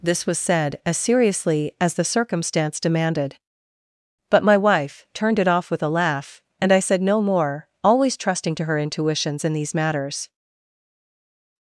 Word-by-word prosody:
This 170 0 0
was 175 -3 -1
said 155 -6 0
as 170 -2 -1
seriously 190 -11 +1
as 175 -3 +1
the 175 - -1
circumstance 165 -7 -1
demanded; 160 -4 -1 1.0
but - - +6
my 210 0 +6
wife 190 -9 +1
turned 220 +1 0
it 190 -2 +2
off 175 -1 +2
with 165 -1 -3
a 155 0 -1
laugh, 160 -5 -2 0.2
and 190 0 +2
I 190 - +7
said 190 0 +1
no 205 +3 +2
more, 160 -7 -1 0.2
always 245 +5 +4
trusting 180 -4 -2
to 165 - -5
her 155 -1 -1
intuitions 155 0 -2
in 160 - 0
these 150 +1 -4
matters. 150 -3 -3
170 Hz, 160 wpm, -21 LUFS, 155-190 Hz, 1.0 s, I